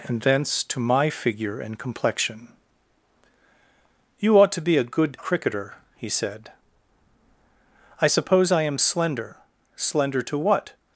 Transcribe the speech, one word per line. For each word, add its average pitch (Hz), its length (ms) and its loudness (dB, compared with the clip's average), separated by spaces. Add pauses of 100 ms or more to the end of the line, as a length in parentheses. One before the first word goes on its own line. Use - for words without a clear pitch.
And 117 180 -4
thence 135 420 0
to - 160 -6
my 131 320 2
figure 107 480 -4
and 113 180 -10
complexion. 113 720 -4 (1700)
"YOU 208 220 6
ought 196 140 8
to 170 80 -6
be 165 160 2
a 123 140 0
good 156 280 0
cricketer," 104 560 -4 (200)
he 110 140 -10
said. 107 420 -6 (1500)
I 160 60 4
suppose 185 440 2
I 165 120 2
am 143 160 -4
slender, 151 580 -2 (380)
slender 139 480 -2
to 143 160 -6
what 175 320 0 (240)